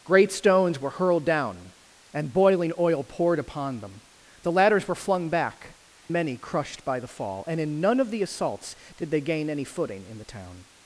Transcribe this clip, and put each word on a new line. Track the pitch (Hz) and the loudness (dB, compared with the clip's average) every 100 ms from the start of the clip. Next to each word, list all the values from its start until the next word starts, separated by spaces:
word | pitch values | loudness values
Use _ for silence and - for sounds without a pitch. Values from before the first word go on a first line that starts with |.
Great | - 190 196 | 6 6 6
stones | - 208 190 180 143 | 4 4 6 4 0
were | 135 | -6
hurled | - 185 170 | 0 2 2
down, | 147 156 123 90 92 - - - - | 2 0 -2 -8 -16 -20 -20 -20 -10
and | 151 151 | -8 -2
boiling | 127 190 185 170 170 | 4 4 4 0 0
oil | 170 151 | 2 2
poured | 135 - 175 160 | -4 0 2 2
upon | - 151 139 123 | -2 -6 -6 -6
them. | 101 101 - - - - | -12 -16 -20 -20 -20 -6
The | 175 | 0
ladders | 180 202 202 - | 4 6 4 0
were | |
flung | 170 - 185 165 | -4 0 0 0
back, | 170 123 - - - - - - | -2 -2 -6 -20 -20 -20 -20 -4
many | 170 160 123 | -2 -2 -4
crushed | - 170 143 - | -4 -4 -4 -8
by | - 127 | -4 -4
the | 117 | -6
fall, | - 110 95 127 | -8 -8 -6 -6
and | 160 | -4
in | 151 151 | -2 0
none | 185 254 | 2 2
of | 247 | 0
the | 220 | -2
assaults | 185 - 160 101 - - - - | -4 -2 -4 -4 -12 -18 -20 -10
did | 165 | -2
they | 151 | -2
gain | 143 156 151 | 0 -2 -2
any | 147 | -4
footing | 135 - 143 98 95 | -6 -4 -6 -6 -12
in | 110 | -16
the | |
town. | - 104 90 90 92 - | -14 -14 -14 -18 -20 -20